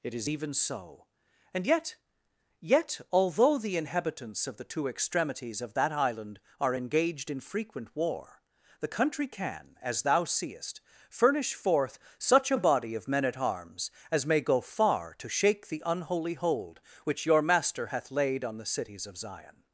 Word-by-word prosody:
"It - - -6
is 120 +2 -3
even 150 -1 -3
so; 115 -10 -2 0.5
and 185 +1 -3
yet 330 +8 +2 0.6
yet, 295 +2 +3
although 205 - +5
the 210 -5 -3
inhabitants 155 - -3
of 130 -6 -8
the - - -11
two 155 -4 -4
extremities 130 - -2
of 120 -4 -8
that 155 - +2
island 110 -8 -2 0.2
are 130 - +2
engaged 150 +3 -1
in 135 - -5
frequent 200 - -7
war, 165 +2 -4 0.4
the - - -3
country 295 -1 0
can, - - -8
as - - -1
thou - - +4
seest, - - -3 0.3
furnish 270 +4 +3
forth - - +1 0.2
such 270 +1 +6
a 265 - +3
body 115 -5 +3
of 110 - -7
men 140 0 +2
at 130 0 -1
arms 85 -10 -3 0.2
as 150 -3 +2
may 155 -1 +4
go 125 - +3
far 215 -1 +1
to - - -11
shake 205 +1 +3
the 155 -1 -6
unholy 170 0 -2
hold 165 - -2 0.3
which 150 +1 -2
your 155 -1 +7
master 175 +1 +3
hath 125 0 -6
laid 135 -1 0
on 110 -3 -5
the 110 -1 -12
cities 100 -2 -3
of 100 -3 -15
Zion." - - -11
155 Hz, 170 wpm, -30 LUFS, 125-185 Hz, 0.6 s, your